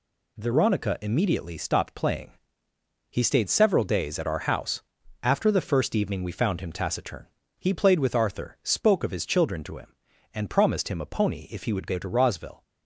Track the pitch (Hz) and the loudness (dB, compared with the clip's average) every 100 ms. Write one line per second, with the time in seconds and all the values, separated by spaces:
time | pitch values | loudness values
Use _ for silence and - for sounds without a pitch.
0 | _ _ _ - 113 123 214 202 110 - | _ _ _ -6 0 4 4 2 0 -2
1 | 104 123 196 107 85 82 - 120 82 - | 0 0 2 0 -2 -8 0 0 0 -2
2 | 147 76 - _ _ _ _ _ _ _ | -2 -2 -8 _ _ _ _ _ _ _
3 | _ - 120 131 98 - 214 165 98 101 | _ -2 2 2 2 2 4 4 2 0
4 | 76 76 78 80 - 104 - - _ _ | 0 -4 -4 -2 -2 -2 -4 -10 _ _
5 | - - 123 135 214 202 - 135 - 110 | -20 -4 -2 2 2 2 2 0 2 -2
6 | 98 95 90 - 113 87 87 - 87 - | -2 -2 -4 0 0 0 -6 -4 -4 -4
7 | - 64 - _ _ _ 180 180 196 180 | -10 -14 -16 _ _ _ -4 2 4 4
8 | 131 120 110 - 76 - - - 220 196 | 2 2 0 -2 -10 -10 -6 2 2 2
9 | 98 87 - 180 151 85 76 80 53 _ | 0 -4 -2 0 2 -2 -6 -12 -14 _
10 | _ _ _ 107 104 - 202 87 - 90 | _ _ _ -6 0 2 2 2 -2 -4
11 | - - 202 78 76 101 - 98 87 92 | -4 0 0 0 -8 -6 -2 -2 -2 -4
12 | 92 113 127 92 85 - _ _ | -2 2 2 0 -10 -14 _ _